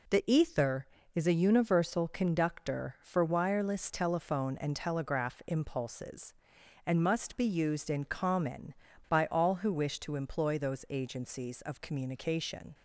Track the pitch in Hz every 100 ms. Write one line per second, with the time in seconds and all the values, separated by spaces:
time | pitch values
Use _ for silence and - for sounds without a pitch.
0 | - 196 - 269 330 - 139 131 - -
1 | - 170 156 165 190 233 233 175 170 175
2 | 170 - 180 165 170 - - 131 131 -
3 | - 180 165 170 180 208 202 202 - -
4 | 175 175 - 143 135 135 147 143 170 165
5 | 147 135 123 - - 160 151 131 117 -
6 | - - - - _ - - - - 170
7 | 175 226 - - 240 175 156 151 - 143
8 | 139 - 185 185 147 - - - - -
9 | - 160 160 165 175 185 208 160 147 -
10 | - 147 139 - 151 151 139 135 - 139
11 | 127 127 123 - 123 123 - 135 - 143
12 | 131 131 - 160 - - - -